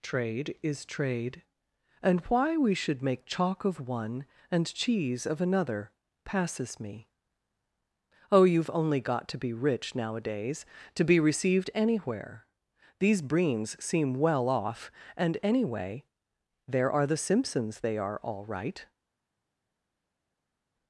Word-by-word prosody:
Trade 125 +2 -3
is 145 -3 -3
trade, 125 +2 -4 0.6
and 180 -2 +4
why 265 - +2
we 250 -10 +4
should 155 -6 -2
make 130 -2 -2
chalk 185 +4 -1
of 165 -10 -2
one 120 +2 -5 0.2
and 170 -3 +1
cheese 145 - 0
of 155 +3 -2
another 165 - 0 0.3
passes 170 - -3
me. 110 0 -12 1.2
Oh, 195 -2 +11
you've 165 -5 +4
only 155 -4 +1
got 125 -1 -3
to - - -6
be 125 -2 -4
rich 120 +1 -1
nowadays 110 +2 -5 0.3
to 175 - +3
be 170 0 +7
received 185 +5 +3
anywhere. 215 - -1 0.5
These 200 -1 +4
Breens 135 -7 0
seem 150 -7 +1
well 140 -3 +2
off, 115 -3 -2 0.3
and 170 -1 +1
anyway, 190 - -1 0.6
there 130 0 +1
are 145 -1 +3
the 160 +2 0
Simpsons 145 - 0
they 110 -2 -2
are 105 0 -3
all 105 -3 -8
right. 110 - -7
145 Hz, 125 wpm, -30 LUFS, 120-180 Hz, 1.2 s, Oh